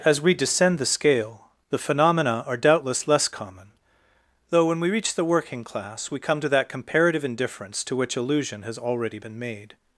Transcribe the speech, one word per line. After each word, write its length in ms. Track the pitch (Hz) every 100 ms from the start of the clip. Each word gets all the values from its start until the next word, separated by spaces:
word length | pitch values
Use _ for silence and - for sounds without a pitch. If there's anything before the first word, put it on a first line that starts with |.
As 160 | 160 147
we 140 | 160
descend 460 | 180 131 - 180 170
the 60 | 127
scale 600 | - 147 127 107 110 _ _ _
the 80 | 131
phenomena 680 | - 143 160 165 135 113 135
are 100 | 123
doubtless 500 | 147 160 131 127 -
less 200 | 143 -
common, 400 | - 101 92 101 _ _ _ _ _ _ _ _
though 160 | 170
when 140 | 165 165
we 100 | 170
reach 240 | 214 -
the 160 | - 165
working 340 | 170 - 123
class 460 | 113 113 101 113 -
we 100 | 139
come 220 | - 151
to 80 | 143
that 200 | 139 131
comparative 540 | 143 - 156 170 160
indifference 600 | 139 117 127 - 98 -
to 120 | -
which 220 | 131 123 135
allusion 460 | 123 151 135 104
has 160 | 101 113
already 400 | 120 120 113 104
been 200 | 113 110
made. 380 | 120 104 107 - _